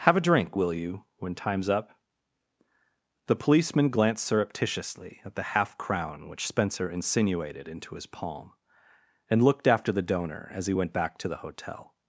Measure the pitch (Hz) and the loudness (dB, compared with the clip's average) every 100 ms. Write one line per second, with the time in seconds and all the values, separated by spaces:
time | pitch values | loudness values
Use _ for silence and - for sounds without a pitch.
0 | - 175 170 160 85 98 87 85 85 95 | 6 4 4 4 4 0 0 0 -4 -8
1 | _ _ 90 90 107 98 95 101 110 _ | _ _ -8 -4 -2 0 2 0 0 _
2 | _ _ _ _ _ _ _ _ _ _ | _ _ _ _ _ _ _ _ _ _
3 | _ _ - 110 - 156 165 147 143 117 | _ _ -2 0 6 4 4 2 2 4
4 | 110 110 - 107 104 - 127 - - - | 2 2 0 0 0 -2 -4 -4 -8 -12
5 | 92 - 98 98 95 107 101 - - 95 | -16 -16 -10 -8 -2 0 0 -4 -4 -4
6 | 80 76 78 - - - 101 - 92 87 | -4 -10 -14 -10 -4 -2 -2 -2 -6 -4
7 | - 120 104 87 76 69 76 80 - 82 | -2 0 0 -2 -6 -10 -12 -14 -12 -14
8 | - - 87 71 - _ _ _ _ _ | -14 -10 -10 -10 -16 _ _ _ _ _
9 | _ _ _ 113 127 135 135 113 - 95 | _ _ _ 4 6 6 4 4 2 0
10 | 87 92 85 80 - 95 92 95 87 90 | 0 -2 -2 -8 -10 -6 -2 0 0 -2
11 | 82 - 90 78 82 - - 85 - _ | -4 -6 -8 -8 -10 -12 -14 -14 -18 _